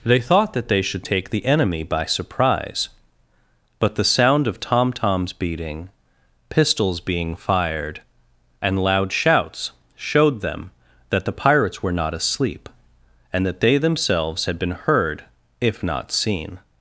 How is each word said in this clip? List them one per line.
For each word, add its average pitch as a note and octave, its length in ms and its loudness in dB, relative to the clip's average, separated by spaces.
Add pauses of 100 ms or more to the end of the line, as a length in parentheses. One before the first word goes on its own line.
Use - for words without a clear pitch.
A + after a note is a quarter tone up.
They A#2+ 160 4
thought F#3+ 340 2
that B2 140 -4
they G2 140 4
should F#2+ 240 -6
take F#2+ 280 -2
the G#2 140 -2
enemy A#2 380 2
by D#2+ 220 -2
surprise; - 840 -2 (920)
but G#2+ 160 2
the G#2 80 0
sound C3+ 420 4
of G2 140 -4
tom B2 320 2
toms F#2 400 0
beating, E2 580 -6 (600)
pistols G2+ 500 0
being E2+ 340 -2
fired, D#2+ 640 -2 (640)
and F#2+ 200 0
loud G2 300 2
shouts - 600 0 (240)
showed C#3+ 440 2
them D#2+ 300 -6 (400)
that F#2+ 140 0
the - 80 -2
pirates C#3 500 2
were F#2 100 0
not E2 220 -2
asleep, - 540 -4 (640)
and F#2 120 2
that F2+ 160 -2
they B2 160 4
themselves F2+ 720 0
had E2+ 140 -4
been F2+ 140 -2
heard, F2 520 -2 (360)
if A#2 220 -2
not D#2 280 -4
seen. F2+ 480 -4 (220)